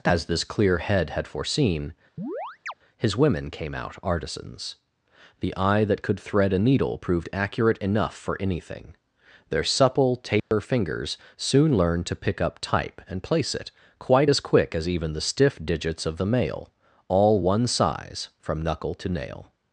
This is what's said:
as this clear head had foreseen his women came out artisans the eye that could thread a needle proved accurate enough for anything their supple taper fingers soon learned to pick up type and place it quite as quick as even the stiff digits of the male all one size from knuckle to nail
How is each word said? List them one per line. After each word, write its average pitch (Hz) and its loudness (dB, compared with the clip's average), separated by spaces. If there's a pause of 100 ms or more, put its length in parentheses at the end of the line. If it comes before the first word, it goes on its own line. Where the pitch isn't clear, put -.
as 87 2
this 85 -2
clear 92 2
head 90 -2
had - -6
foreseen 76 -2 (1040)
his 104 -2
women 92 0
came 73 -10
out 58 -10
artisans - -6 (640)
the - -4
eye 101 4
that 98 0
could 98 -2
thread 98 2
a 92 2
needle 101 2
proved 87 -2
accurate 107 0
enough 101 0
for - -6
anything - -6 (540)
their 76 0
supple 127 2
taper 107 0
fingers 73 -2 (200)
soon 143 4
learned 85 2
to 92 -4
pick - -4
up 80 -2
type - -4
and 92 -8
place - -2
it - -8 (280)
quite 139 4
as 139 4
quick - 2
as 82 -2
even 82 -2
the 78 -6
stiff - 2
digits 80 -2
of 80 -4
the 95 0
male 107 -2 (380)
all 101 4
one 101 2
size 69 -2 (100)
from 78 -4
knuckle 78 -4
to - -8
nail 67 -6 (220)